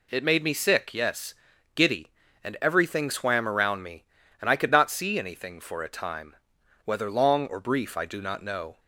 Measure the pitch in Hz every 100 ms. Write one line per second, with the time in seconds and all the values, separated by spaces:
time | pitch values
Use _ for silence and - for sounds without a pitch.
0 | _ 127 147 160 156 143 - 180 - 113
1 | 117 - - - _ _ _ - 160 98
2 | 78 _ _ _ - 104 156 180 170 160
3 | 147 - 123 120 113 104 101 98 90 82
4 | _ _ _ _ 110 139 147 147 147 -
5 | 185 208 95 82 92 85 - 85 78 -
6 | 92 80 76 _ _ _ _ _ - 104
7 | 104 107 139 143 143 98 104 135 101 -
8 | 85 104 98 98 101 95 82 -